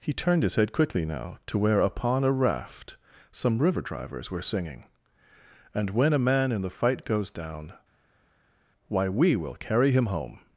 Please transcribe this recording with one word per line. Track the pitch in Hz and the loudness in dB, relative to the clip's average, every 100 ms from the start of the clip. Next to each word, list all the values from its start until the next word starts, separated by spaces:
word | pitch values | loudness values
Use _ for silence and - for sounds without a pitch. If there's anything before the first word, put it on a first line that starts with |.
He | - | -4
turned | - - 175 | -2 0 2
his | 104 | 2
head | - 107 | 2 2
quickly | - 156 92 | 2 0 0
now | 80 73 58 - | -2 -4 -8 -12
to | - 104 | -4 0
where | 107 104 | 4 4
upon | 95 - 120 131 | 2 0 -2 2
a | 135 | 0
raft | 135 123 65 - - - - _ - _ | 2 0 0 -8 -18 -20 -20 _ -20 _
some | - 123 113 | -2 0 2
river | 160 147 | 2 0
drivers | - 69 64 64 62 | -4 -8 -8 -8 -6
were | 90 | -6
singing: | - 101 82 62 - _ _ _ _ - - - - | -4 -4 -4 -12 -18 _ _ _ _ -20 -20 -20 -8
"And | 107 101 | -4 -2
when | 104 147 | 2 2
a | 147 | 2
man | 123 135 135 | 2 2 0
in | 110 | -2
the | 95 | -4
fight | - 120 131 | -2 -2 -2
goes | - 107 98 | -2 -2 -2
down, | - 80 78 78 - _ _ _ _ _ _ _ _ _ _ _ | -6 -10 -10 -12 -18 _ _ _ _ _ _ _ _ _ _ _
Why, | 98 95 | -2 0
we | 98 180 107 | 2 2 2
will | 73 - | -2 -10
carry | - 110 139 | -2 2 4
him | 127 113 | 4 2
home!" | 92 62 - _ | -2 -6 -14 _